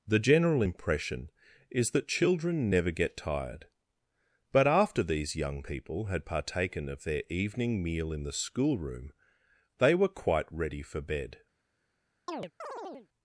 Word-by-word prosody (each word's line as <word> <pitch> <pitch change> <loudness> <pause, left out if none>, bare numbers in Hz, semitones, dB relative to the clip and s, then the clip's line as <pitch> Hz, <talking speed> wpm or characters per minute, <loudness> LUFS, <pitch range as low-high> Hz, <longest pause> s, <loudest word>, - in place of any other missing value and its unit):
The 110 +1 +4
general 150 +2 +6
impression 85 -9 -2 0.4
is 120 -3 +1
that 145 - +1
children 165 - +2
never 90 -2 +3
get 80 - -1
tired, 65 -4 -6 0.8
but 135 +1 +7
after 200 +8 +5
these 75 -1 -2
young 70 -3 -4
people 110 +9 -7
had 85 -6 -4
partaken 70 -2 -3
of 70 0 -10
their - - -2
evening 105 +5 -1
meal 80 -1 -3
in 75 -2 -6
the 70 - -7
schoolroom, 75 - -2 0.7
they 165 - +7
were 195 +1 +1
quite - - +1
ready - - -5
for - - -8
bed. - - -6
100 Hz, 130 wpm, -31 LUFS, -, 0.8 s, but